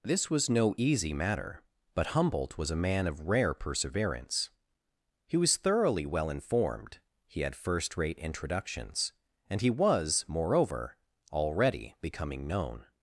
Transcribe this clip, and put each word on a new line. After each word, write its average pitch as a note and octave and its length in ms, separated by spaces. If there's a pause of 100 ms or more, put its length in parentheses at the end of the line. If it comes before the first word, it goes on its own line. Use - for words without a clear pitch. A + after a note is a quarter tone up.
This D#3 280
was D3+ 180
no A#2 280
easy A2+ 360
matter, F2 500 (300)
but - 140
Humboldt C#3+ 500
was D#2 140
a E2 40
man F#2 300
of D#2 220
rare G2+ 260
perseverance. C#2+ 960 (760)
He - 80
was E3+ 220
thoroughly F#3+ 480
well D#2 240
informed, C#2+ 720 (280)
he - 140
had C#2+ 140
first - 420
rate D#2+ 200
introductions, - 960 (380)
and G2+ 120
he B2 80
was, A#2 580
moreover, D#2+ 680 (360)
already D2+ 680
becoming C#2+ 460
known. D2 380 (180)